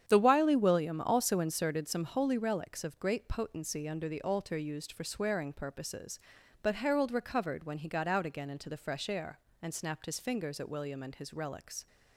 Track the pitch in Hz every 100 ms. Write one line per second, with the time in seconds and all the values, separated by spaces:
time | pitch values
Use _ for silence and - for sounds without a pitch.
0 | - 208 240 285 311 277 202 175 156 156
1 | - 240 - 185 160 - 160 151 151 175
2 | 160 254 277 247 220 196 - - 160 -
3 | 185 226 - - 220 165 156 156 151 160
4 | 160 156 - 196 - 160 151 147 - -
5 | 165 - 208 202 143 - 139 - 254 -
6 | - - - - - - 214 208 269 285
7 | 269 240 - 254 170 147 160 147 160 165
8 | 165 190 165 147 139 139 - 151 - 143
9 | - 196 160 - _ _ 165 - 160 156
10 | - - - 240 156 147 135 147 143 139
11 | 135 135 143 151 151 - - - - _
12 | _